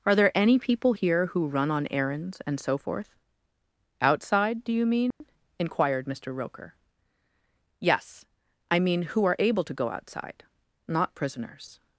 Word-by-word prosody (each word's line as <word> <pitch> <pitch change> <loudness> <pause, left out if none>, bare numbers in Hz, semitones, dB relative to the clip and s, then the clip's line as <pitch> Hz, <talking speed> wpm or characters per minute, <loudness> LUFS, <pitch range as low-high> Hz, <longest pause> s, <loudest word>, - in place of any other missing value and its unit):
'Are 200 - +5
there 200 -3 +6
any 220 +7 +6
people 250 -1 +2
here 180 -5 +2
who 175 -3 -1
run 140 +1 0
on 150 -1 -1
errands, 140 +7 -3
and 140 -1 -3
so 135 +1 -1
forth?' 205 +8 -7 0.9
'Outside, 215 +3 +2
do 235 - -5
you 230 0 +1
mean?' 245 +5 0 0.3
inquired 140 -5 0
Mister 135 -1 -7
Roker. 130 -3 -10 1.0
'Yes. - - 0 0.4
I 170 0 +4
mean 175 -1 +1
who 215 +5 -1
are 180 -2 +3
able 210 -4 +3
to - - -9
go - - -3
outside. - - -11 0.4
Not - - -1
prisoners. - - -8
180 Hz, 150 wpm, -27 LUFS, 145-225 Hz, 1.0 s, there